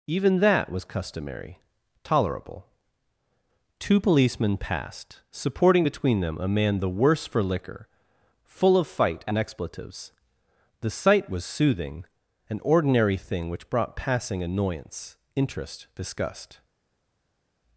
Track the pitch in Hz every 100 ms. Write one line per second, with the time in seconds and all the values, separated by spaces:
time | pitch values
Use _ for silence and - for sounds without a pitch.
0 | - 175 196 185 208 165 - 92 - 98
1 | - 82 71 58 - 90 _ _ _ _
2 | - 151 95 57 - 50 - _ _ _
3 | _ _ _ _ _ _ _ _ - 202
4 | 202 151 127 - 107 98 - 80 53 -
5 | - - _ - 143 - 180 180 160 -
6 | 135 107 85 78 92 104 107 101 92 92
7 | 139 156 - 120 98 90 - - - _
8 | _ _ _ _ _ - 185 185 160 -
9 | 107 80 - 107 107 - 85 - 57 -
10 | - _ _ _ _ _ _ _ 113 -
11 | 196 202 - 90 - - 151 92 73 76
12 | - _ _ _ _ 107 - 165 143 127
13 | 107 95 - 92 85 87 - 123 - -
14 | - 123 - 95 87 95 98 80 - -
15 | - _ _ - 135 - 67 - - -
16 | 92 - 95 - - - _ _ _ _
17 | _ _ _ _ _ _ _